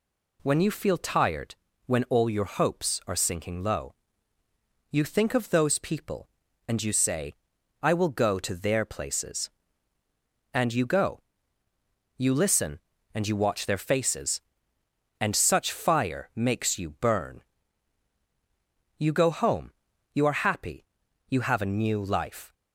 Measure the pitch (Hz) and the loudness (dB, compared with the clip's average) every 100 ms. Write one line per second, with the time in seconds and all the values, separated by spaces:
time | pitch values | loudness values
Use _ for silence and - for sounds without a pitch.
0 | _ _ _ _ 135 147 202 - 202 175 | _ _ _ _ 0 2 2 2 0 0
1 | - 170 117 76 64 - _ _ - 123 | 0 2 2 0 -8 -16 _ _ 0 0
2 | 127 123 117 104 98 - 143 - - - | 4 2 4 0 -2 0 0 0 -6 -6
3 | - 90 - 85 - 87 98 95 65 _ | -4 -2 -2 -4 -8 -6 -2 -2 -4 _
4 | _ _ _ _ _ _ _ _ _ 143 | _ _ _ _ _ _ _ _ _ -2
5 | 147 - 220 254 - 170 151 - - 156 | 0 2 2 0 2 2 2 0 -4 -6
6 | - 71 - _ _ _ - 113 107 101 | -6 -12 -12 _ _ _ -4 -2 0 0
7 | - 82 73 - _ _ _ _ 147 170 | 0 -2 -6 -12 _ _ _ _ 0 2
8 | 180 120 113 95 - 87 104 110 107 - | 0 2 2 2 -4 -4 0 0 0 -6
9 | 71 - - - - _ _ _ _ _ | -6 -6 -6 -8 -10 _ _ _ _ _
10 | _ _ _ _ _ 127 120 120 123 185 | _ _ _ _ _ -2 0 0 0 0
11 | 127 - _ _ _ _ _ _ _ _ | 0 -4 _ _ _ _ _ _ _ _
12 | _ - 127 131 196 - 82 73 _ _ | _ -2 0 2 2 2 0 -6 _ _
13 | _ 110 104 104 101 - - 98 - 135 | _ -4 -2 2 0 0 -4 -4 0 0
14 | 123 67 71 - _ _ _ _ _ _ | 0 -4 -6 -8 _ _ _ _ _ _
15 | _ _ 107 101 - 185 - - - 156 | _ _ -2 2 2 2 0 -2 2 2
16 | 101 69 - - 120 117 - - 82 76 | 2 -6 -10 -2 0 0 -2 -4 -8 -2
17 | 117 104 67 62 _ _ _ _ _ _ | 2 2 -2 -14 _ _ _ _ _ _
18 | _ _ _ _ _ _ _ _ _ _ | _ _ _ _ _ _ _ _ _ _
19 | 151 151 170 156 226 104 62 _ _ _ | -2 4 2 4 0 0 -6 _ _ _
20 | _ 143 147 139 202 - 90 67 _ _ | _ 0 2 2 -2 -2 -8 -12 _ _
21 | _ _ _ 131 120 120 101 101 110 107 | _ _ _ -2 0 0 0 0 0 0
22 | 98 95 73 - - _ _ | 0 -2 -2 -12 -20 _ _